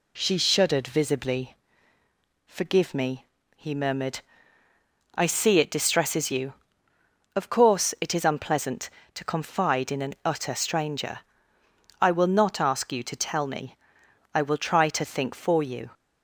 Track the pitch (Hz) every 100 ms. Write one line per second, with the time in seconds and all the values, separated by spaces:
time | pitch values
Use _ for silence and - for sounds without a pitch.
0 | _ - - 185 - - 185 143 - 156
1 | 147 135 127 127 127 _ _ _ _ _
2 | _ _ _ _ _ - 175 190 175 143
3 | 131 131 _ _ _ _ 156 143 139 135
4 | 131 - _ _ _ _ _ _ _ _
5 | _ - 170 - 226 185 - 151 - 170
6 | 147 165 - 135 135 - _ _ _ _
7 | _ _ _ 196 - 226 233 190 - -
8 | - 170 160 151 - 151 - - - -
9 | _ - - 165 151 - 180 131 131 139
10 | 139 - 165 143 - 127 - 165 151 143
11 | - - _ _ _ _ _ _ _ _
12 | 185 170 180 196 208 - 147 135 - 127
13 | - - - 156 143 135 131 _ _ _
14 | _ _ _ 151 143 147 - 170 156 -
15 | 151 - 131 - - 170 143 123 120 _
16 | _ _